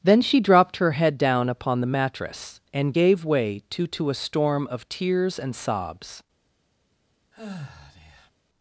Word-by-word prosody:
Then 205 +6 +7
she 270 +3 +4
dropped 185 -4 +5
her 170 -3 +2
head 155 -1 +1
down 125 -3 +2
upon 125 0 -3
the 125 - -1
mattress, 135 0 -5
and 140 0 -2
gave 175 0 +4
way 115 -10 -1
to 175 -1 -3
to 160 -6 -4
a - - -3
storm 145 0 -2
of 125 -3 -10
tears 185 -1 -2
and 130 -4 -7
sobs. - - -7
150 Hz, 140 wpm, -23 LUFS, 130-180 Hz, -, Then